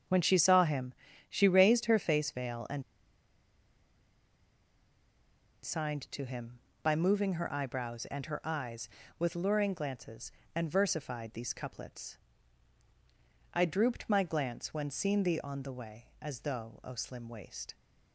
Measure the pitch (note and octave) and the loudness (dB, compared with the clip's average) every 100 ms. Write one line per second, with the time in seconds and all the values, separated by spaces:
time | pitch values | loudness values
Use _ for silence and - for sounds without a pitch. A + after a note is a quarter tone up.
0 | _ F#3 - F3+ - F#3 E3 C#3 B2+ - | _ 2 4 4 6 6 6 0 -4 -12
1 | - - _ - G3 F#3 G3 A#3 - A3 | -20 -20 _ 4 6 8 8 6 4 2
2 | - D3+ D3+ - B2 A#2+ A2 C#3+ - _ | 4 0 0 -6 -6 -6 -6 -8 -8 _
3 | _ _ _ _ _ _ _ _ _ _ | _ _ _ _ _ _ _ _ _ _
4 | _ _ _ _ _ _ _ _ _ _ | _ _ _ _ _ _ _ _ _ _
5 | _ _ _ _ _ _ - E3 D3+ D3 | _ _ _ _ _ _ -8 -4 -2 -4
6 | - - B2+ B2+ A#2 B2 _ _ D#3+ D#3 | -6 -8 -6 -6 -8 -14 _ _ 0 4
7 | F3+ G3+ G3+ E3+ F3 C#3+ C3 B2+ A#2+ A#2+ | 4 4 2 0 -2 -2 -2 -2 -4 -6
8 | - C#3 C#3 D#3 D#3 D#3 B2 A#2 - - | -6 -6 -4 -4 -2 -4 -4 -8 -12 -16
9 | - _ E3+ E3+ F#3 G#3 G3+ F#3 C#3+ C3 | -20 _ -2 0 0 2 2 0 -4 -4
10 | - A2+ - - _ E3+ E3 F3 G3+ D#3+ | -10 -12 -14 -16 _ -2 2 2 2 0
11 | - A#2+ A2+ - A#2+ - C#3+ - A#2 - | -4 -6 -6 -6 -8 -6 -8 -8 -12 -12
12 | - - _ _ _ _ _ _ _ _ | -16 -16 _ _ _ _ _ _ _ _
13 | _ _ _ _ _ - F3+ F#3 A#3+ A#3+ | _ _ _ _ _ 0 0 2 2 0
14 | - G3+ F3+ D#3 C3 A#2+ - D3+ C#3+ - | 0 0 2 -2 -2 -6 -8 -4 -4 -2
15 | G3 G3+ F3+ E3 C#3+ C#3 C3+ B2+ A2 A2 | 0 2 2 -2 -4 -6 -6 -8 -10 -12
16 | - _ D3+ C3 D3 B2+ A2+ A2+ - B2 | -20 _ -8 -6 -4 -4 -6 -12 -10 -8
17 | - B2 A#2 A#2 - - - - _ _ | -8 -10 -10 -12 -12 -12 -14 -16 _ _
18 | _ | _